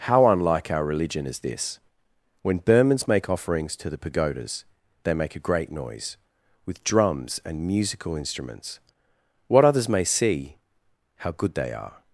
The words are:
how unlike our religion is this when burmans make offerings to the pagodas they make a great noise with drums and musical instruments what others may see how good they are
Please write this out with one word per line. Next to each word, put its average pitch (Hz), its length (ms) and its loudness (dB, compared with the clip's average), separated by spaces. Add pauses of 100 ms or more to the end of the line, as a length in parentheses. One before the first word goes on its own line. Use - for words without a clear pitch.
how 127 200 6
unlike 87 460 2
our 78 120 0
religion 76 440 -2
is 65 140 -10
this - 360 -8 (640)
when 92 200 -2
burmans 127 460 4
make 104 220 2
offerings 82 460 -4
to - 140 -10
the 73 100 -8
pagodas 69 680 -6 (380)
they 85 100 -2
make 80 220 -4
a 76 100 -14
great 85 260 -2
noise 60 460 -12 (480)
with - 180 -10
drums 90 640 2
and 82 220 -6
musical 98 480 -2
instruments 67 640 -10 (680)
what 135 180 8
others 131 240 4
may 92 160 2
see 73 500 -2 (600)
how 87 140 -6
good 87 220 -4
they 62 200 -4
are 52 280 -14 (120)